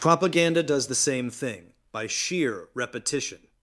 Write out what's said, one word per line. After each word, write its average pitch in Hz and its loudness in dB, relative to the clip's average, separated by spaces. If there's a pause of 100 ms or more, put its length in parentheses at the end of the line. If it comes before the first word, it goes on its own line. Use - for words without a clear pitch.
Propaganda 165 4
does 143 0
the 127 -6
same 127 0
thing 107 -10 (180)
by 110 -6
sheer 120 -2
repetition. 123 -6 (140)